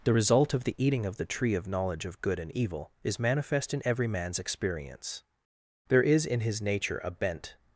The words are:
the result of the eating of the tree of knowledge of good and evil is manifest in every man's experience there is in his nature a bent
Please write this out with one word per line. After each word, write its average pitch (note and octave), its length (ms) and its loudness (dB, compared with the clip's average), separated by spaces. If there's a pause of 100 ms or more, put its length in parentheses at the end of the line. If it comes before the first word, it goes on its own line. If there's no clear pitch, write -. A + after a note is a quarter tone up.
the A#2 120 4
result A#2+ 420 4
of B2 80 0
the - 140 -2
eating C3+ 280 2
of G2 120 -4
the F2 80 -4
tree A#2 300 0
of F2+ 120 -2
knowledge F#2 380 -2
of F2+ 160 -10
good F#2 180 -2
and E2 140 -8
evil F2 400 -4 (100)
is G#2 160 -2
manifest C3+ 560 0
in C#3 80 -4
every B2 240 0
man's F2+ 320 -4
experience D#2+ 840 -6 (680)
there B2+ 140 6
is D3+ 240 4
in A#2+ 140 0
his A2 200 -2
nature G2+ 420 -2
a F2+ 80 -4
bent F2 460 -6 (200)